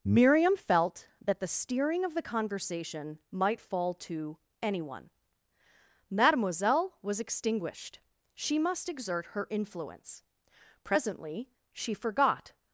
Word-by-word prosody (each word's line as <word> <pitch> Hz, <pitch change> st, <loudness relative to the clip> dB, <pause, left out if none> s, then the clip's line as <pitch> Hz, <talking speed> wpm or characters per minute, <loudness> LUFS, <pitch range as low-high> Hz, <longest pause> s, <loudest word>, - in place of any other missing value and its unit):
Miriam 305 Hz, +10 st, +7 dB
felt 175 Hz, -, +1 dB, 0.2 s
that 200 Hz, -1 st, 0 dB
the 185 Hz, -, -3 dB
steering 285 Hz, -, +2 dB
of 360 Hz, -3 st, -3 dB
the 335 Hz, -, -1 dB
conversation 170 Hz, -8 st, -4 dB
might 195 Hz, +4 st, +1 dB
fall 180 Hz, -2 st, -2 dB
to 155 Hz, -2 st, -8 dB, 0.2 s
anyone. 175 Hz, -, -5 dB, 1.0 s
Mademoiselle 240 Hz, -, +4 dB
was 205 Hz, +1 st, -2 dB
extinguished. 225 Hz, -1 st, -2 dB, 0.3 s
She 300 Hz, -, -1 dB
must 350 Hz, +3 st, 0 dB
exert 190 Hz, -, -3 dB
her 205 Hz, -1 st, -4 dB
influence. 210 Hz, -1 st, -6 dB, 0.6 s
Presently 215 Hz, -, -2 dB, 0.2 s
she 220 Hz, -, -4 dB
forgot 230 Hz, +7 st, +1 dB
210 Hz, 110 wpm, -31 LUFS, 180-265 Hz, 1.0 s, Miriam